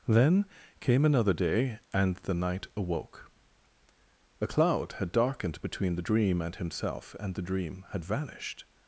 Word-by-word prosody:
Then 145 - +6 0.3
came 130 +3 +4
another 120 -10 +5
day, 110 +8 +1
and 95 -2 +3
the 95 - -3
knight 90 +2 -2
awoke. 90 -5 -5 1.1
A - - +1
cloud - - +2
had 90 -3 -4
darkened 115 - +1
between 90 -3 -2
the 90 - -5
dream 100 -5 +3
and 85 +2 -4
himself 90 +1 -5
and 100 -3 -5
the 90 - -4
dream 95 +1 -4
had 90 -5 -5
vanished. 135 - -5
95 Hz, 150 wpm, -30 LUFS, 90-115 Hz, 1.1 s, Then